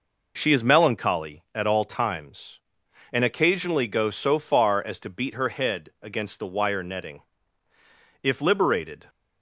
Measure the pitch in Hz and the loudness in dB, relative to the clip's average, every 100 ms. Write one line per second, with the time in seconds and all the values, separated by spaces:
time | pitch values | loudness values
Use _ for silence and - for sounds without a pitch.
0 | _ _ _ - 156 139 117 151 160 110 | _ _ _ -4 2 4 6 6 6 2
1 | 107 87 78 76 _ 107 107 107 104 - | 0 -2 -6 -16 _ -4 2 2 0 -2
2 | 117 85 73 - - - _ _ _ _ | -2 -2 -10 -18 -20 -20 _ _ _ _
3 | - 123 120 - 160 185 175 156 120 110 | -6 -2 -2 2 0 0 -2 -2 0 0
4 | 110 - 139 151 - 135 107 101 107 98 | -2 -2 0 0 2 4 4 2 -2 -10
5 | 104 90 127 110 127 - 127 92 76 _ | -12 -8 -8 -4 -4 -2 -2 -2 -10 _
6 | 113 104 104 - 98 95 104 101 90 92 | -10 -8 -8 -8 -6 -2 -2 -2 -4 -8
7 | 85 71 _ _ _ _ _ _ _ _ | -10 -16 _ _ _ _ _ _ _ _
8 | _ _ 135 127 151 196 165 98 80 73 | _ _ -4 0 0 2 2 2 -4 -14
9 | - _ _ _ | -18 _ _ _